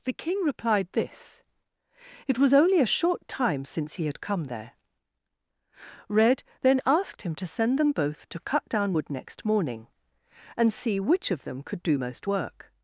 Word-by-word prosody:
The 255 - -2
King 365 +9 -3
replied 225 - +1
this - - -5 0.8
it 260 -3 +1
was 275 0 +5
only 340 +6 +7
a 270 - +5
short 345 - +1
time 150 - -1
since 150 +2 -5
he 170 - -3
had 150 -1 -5
come 195 -6 -3
there. 120 -3 -9 1.3
Red 220 +5 +4 0.2
then 260 0 +5
asked 320 +9 +2
him 170 -5 -4
to 185 +3 -6
send 230 +8 +1
them 300 0 +3
both 150 - -3
to 170 - -8
cut 295 - -2
down 200 -4 0
wood 155 -2 -2
next 135 +8 -8
morning, 140 - -1 0.7
and 230 -2 +4
see 205 -3 -1
which 325 - +2
of 160 -7 -2
them 130 +2 -8
could 175 - -8
do 150 -5 +2
most 125 +8 -6
work. 195 - -4
205 Hz, 180 wpm, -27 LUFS, -, 1.3 s, only